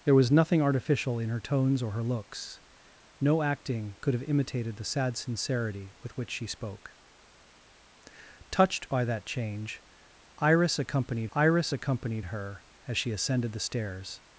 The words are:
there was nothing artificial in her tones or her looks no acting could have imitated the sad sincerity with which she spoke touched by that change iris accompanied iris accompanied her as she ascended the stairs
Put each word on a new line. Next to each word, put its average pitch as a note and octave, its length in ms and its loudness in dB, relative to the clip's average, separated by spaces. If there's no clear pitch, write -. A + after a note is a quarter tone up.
there C#3 120 6
was B2+ 160 8
nothing D#3+ 300 6
artificial C3+ 580 0
in A2+ 100 -2
her A#2 100 -2
tones C3+ 440 2
or A2 80 -2
her A2+ 120 -2
looks - 560 -6
no D3+ 240 2
acting A#2 580 -4
could C3 140 2
have B2 80 -4
imitated B2+ 540 0
the A2 60 -8
sad B2+ 320 -2
sincerity A2 840 -4
with - 160 -10
which B2 140 -6
she - 160 -8
spoke - 480 -10
touched - 400 2
by B2+ 160 0
that A2+ 220 -4
change G#2+ 560 -6
iris E3 400 4
accompanied A#2 540 -2
iris D#3+ 400 4
accompanied A2+ 520 -2
her G2 380 -8
as A#2+ 100 -2
she - 140 -2
ascended A#2+ 400 0
the G#2+ 80 -8
stairs G2 600 -6